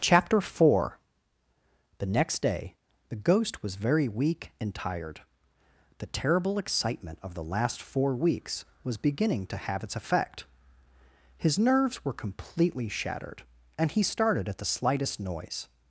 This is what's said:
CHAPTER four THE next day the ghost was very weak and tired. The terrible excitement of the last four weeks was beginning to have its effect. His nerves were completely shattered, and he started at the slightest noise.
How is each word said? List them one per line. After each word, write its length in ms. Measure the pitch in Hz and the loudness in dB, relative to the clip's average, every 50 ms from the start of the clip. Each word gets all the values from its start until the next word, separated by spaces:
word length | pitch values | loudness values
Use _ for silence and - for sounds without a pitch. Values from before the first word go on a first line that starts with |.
| - | 4
CHAPTER 380 | - 175 175 - - 226 208 | 6 6 4 6 4 2 2
four 560 | 185 - - - 165 151 113 92 - 60 - _ _ _ _ _ _ _ _ _ _ _ _ _ _ _ _ _ _ _ _ _ | 2 -2 2 6 6 6 8 6 2 0 -6 _ _ _ _ _ _ _ _ _ _ _ _ _ _ _ _ _ _ _ _ _
THE 80 | 101 | -4
next 340 | 95 98 123 165 - - - | 0 2 2 2 0 -2 -2
day 320 | - 123 92 82 82 92 - _ _ _ _ _ _ _ | 0 0 0 -2 -6 -10 -14 _ _ _ _ _ _ _
the 60 | 117 | -10
ghost 460 | 107 - - 180 220 226 - - - | 0 4 4 4 4 4 0 -6 -6
was 140 | - 101 90 | -6 -6 -6
very 320 | 98 101 120 147 160 147 | -2 0 2 2 2 2
weak 420 | 117 101 110 139 156 170 - - - _ _ | 0 0 0 0 0 0 -2 -8 -20 _ _
and 140 | 110 104 - | -6 -4 -4
tired. 480 | - - 92 92 87 82 80 76 - - _ _ _ _ _ _ _ _ _ _ _ _ _ _ _ | -4 -4 -4 -4 -4 -6 -8 -10 -12 -18 _ _ _ _ _ _ _ _ _ _ _ _ _ _ _
The 80 | - | -12
terrible 500 | - - - - 135 165 180 175 196 202 | -8 -8 -4 0 2 2 2 2 0 -2
excitement 640 | 202 190 - - - - 113 - - - 82 80 - | -2 -2 -2 -4 -2 -2 -2 -4 -4 -8 -12 -10 -10
of 140 | - 92 87 | -10 -10 -8
the 80 | 85 80 | -6 -4
last 400 | 80 90 104 120 120 - - - | -2 0 0 0 -2 -4 -8 -14
four 320 | - - 135 135 139 131 | -4 -2 0 0 0 0
weeks 500 | 120 151 175 123 82 - - - - - _ _ _ _ | 0 0 0 0 -2 -6 -10 -10 -10 -12 _ _ _ _
was 140 | 127 117 | -6 -6
beginning 480 | - - 147 143 - 208 226 160 104 95 - - | 0 0 -2 0 2 0 0 0 -2 -2 -6 -8
to 40 | |
have 260 | - - - 98 95 - | -8 -4 -4 -4 -4 -4
its 120 | - - | -6 -8
effect. 500 | 110 - - 180 165 - - - - - _ _ _ _ - - _ _ _ _ - - - _ _ _ _ _ | -10 -2 0 2 2 2 -2 -8 -18 -18 _ _ _ _ -20 -20 _ _ _ _ -20 -20 -20 _ _ _ _ _
His 220 | _ - 160 147 190 | _ 0 0 2 4
nerves 440 | 220 247 262 269 269 247 - - - | 4 4 4 4 2 2 -2 -4 -6
were 100 | 139 120 | -6 -6
completely 760 | - - 101 92 - - - - 165 170 180 - 127 117 101 | -4 -8 -8 -8 -10 -16 -10 0 2 2 2 2 -2 -6 -4
shattered, 540 | - - - 92 - - - - - - - _ - _ _ _ _ | -6 -6 -4 -4 -4 -6 -8 -10 -12 -16 -18 _ -20 _ _ _ _
and 140 | - 160 151 | 0 0 2
he 100 | - 214 | 2 0
started 480 | 202 - - - 220 226 196 117 90 101 | 0 0 0 0 2 2 2 2 0 -2
at 80 | 98 | -4
the 80 | - - | -4 -4
slightest 540 | - - - 127 123 143 135 135 - - - | -6 -4 0 2 2 2 2 0 -4 -4 -6
noise. 480 | 101 92 87 78 90 - - - - _ _ _ _ _ | -4 -4 -4 -6 -8 -10 -10 -12 -12 _ _ _ _ _